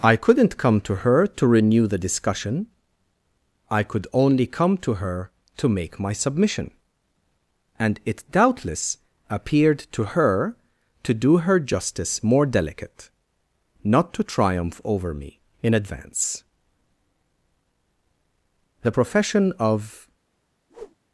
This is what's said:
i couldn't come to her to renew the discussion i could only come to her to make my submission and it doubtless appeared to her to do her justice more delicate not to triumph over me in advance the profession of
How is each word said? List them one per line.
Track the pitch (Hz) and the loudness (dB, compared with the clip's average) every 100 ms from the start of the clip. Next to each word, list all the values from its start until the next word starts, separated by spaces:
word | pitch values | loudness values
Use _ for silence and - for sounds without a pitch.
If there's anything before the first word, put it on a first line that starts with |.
i | 113 | 4
couldn't | 113 - 254 220 - | 4 4 4 4 2
come | 131 107 | 2 2
to | - 95 | 0 -2
her | 123 131 196 | 2 2 2
to | - 127 | 0 4
renew | 117 110 113 110 | 6 6 4 2
the | 101 | -2
discussion | 90 - 107 95 101 143 220 _ _ _ _ _ _ _ _ _ _ | -4 -4 -4 -4 -4 -6 -8 _ _ _ _ _ _ _ _ _ _
i | 107 | -2
could | 104 107 92 | -2 -4 -2
only | 127 135 131 117 | 2 4 4 0
come | - 175 196 | 0 0 0
to | - | -2
her | 104 95 90 95 _ _ - | -4 -4 -6 -10 _ _ -4
to | 139 | -2
make | 98 82 - | -2 -4 -6
my | 98 | -6
submission | 107 139 143 208 - - _ _ _ _ _ _ _ _ _ _ _ | -4 -4 0 -2 -2 -10 _ _ _ _ _ _ _ _ _ _ _
and | 110 101 - | -2 -2 -6
it | - - | -8 -2
doubtless | 180 247 254 87 78 - - _ _ _ | 2 2 2 -8 -8 -8 -10 _ _ _
appeared | 104 - 151 156 143 - | -8 0 2 4 2 -6
to | - 107 175 | -6 -4 0
her | 139 95 180 - _ _ _ _ | 2 2 -2 -6 _ _ _ _
to | - | -6
do | 113 127 170 | 0 2 2
her | 170 185 | 2 0
justice | 139 92 - - 90 - | 0 -4 -4 -8 -8 -4
more | 110 131 147 | 2 2 2
delicate | 113 78 - - - - _ _ _ _ _ _ _ | 0 -2 -8 -16 -18 -20 _ _ _ _ _ _ _
not | 104 127 175 | 0 2 0
to | - | -6
triumph | 208 - 101 90 87 - | -4 -2 0 0 -4 -6
over | - 101 90 | -4 -4 -4
me | 73 69 _ _ _ | -10 -14 _ _ _
in | 117 | 0
advance | 113 101 69 - - - - _ _ _ _ _ _ _ _ _ _ _ _ _ _ _ _ _ _ _ _ _ _ _ _ | 0 -2 -12 -12 -8 -8 -8 _ _ _ _ _ _ _ _ _ _ _ _ _ _ _ _ _ _ _ _ _ _ _ _
the | 117 | -2
profession | 123 120 208 202 214 190 - | 0 0 0 0 0 0 0
of | 110 107 110 - _ _ _ _ _ _ _ - 440 _ _ | 0 0 -4 -18 _ _ _ _ _ _ _ -20 -20 _ _